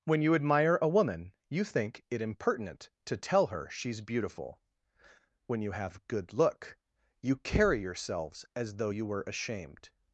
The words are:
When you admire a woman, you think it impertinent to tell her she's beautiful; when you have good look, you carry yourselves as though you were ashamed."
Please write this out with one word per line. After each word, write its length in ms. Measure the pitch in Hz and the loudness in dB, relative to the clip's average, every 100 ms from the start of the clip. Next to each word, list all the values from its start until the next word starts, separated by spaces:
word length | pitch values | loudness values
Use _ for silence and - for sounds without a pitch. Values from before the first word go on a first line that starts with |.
When 180 | - 156 | 4 4
you 100 | 151 | 6
admire 460 | 165 147 147 156 175 | 4 4 4 6 4
a 80 | 156 | 4
woman, 460 | 190 160 85 90 _ _ | 4 4 -2 -10 _ _
you 160 | 151 | -4
think 400 | 208 139 107 - _ | 0 -2 -2 -8 _
it 140 | 117 | -4
impertinent 680 | 110 104 - 175 98 69 - _ | -4 -2 -2 -2 -6 -10 -20 _
to 120 | - 117 | -8 -6
tell 300 | - 196 165 | 2 2 2
her 220 | 90 - | -2 -8
she's 320 | - 123 110 | -8 -6 -6
beautiful; 580 | 107 117 98 - 64 - _ _ _ _ - - _ _ | -4 -4 -4 -6 -12 -12 _ _ _ _ -20 -20 _ _
when 160 | - 117 | -4 -2
you 120 | 104 | -2
have 280 | 101 95 - - | -2 -6 -8 -6
good 260 | 110 90 | -6 -2
look, 420 | 107 160 - - - _ _ _ _ | 2 2 2 -18 -18 _ _ _ _
you 140 | 123 | -2
carry 440 | 135 - - 208 123 | -2 2 4 6 4
yourselves 640 | 92 85 - 90 78 - - | -2 -6 -4 -4 -4 -10 -10
as 220 | - 113 101 | -6 -6 -2
though 120 | 107 | -2
you 180 | 104 107 | 0 -2
were 200 | 101 104 | -4 -4
ashamed." 600 | - - 104 76 - - _ _ | -6 -6 -6 -10 -16 -20 _ _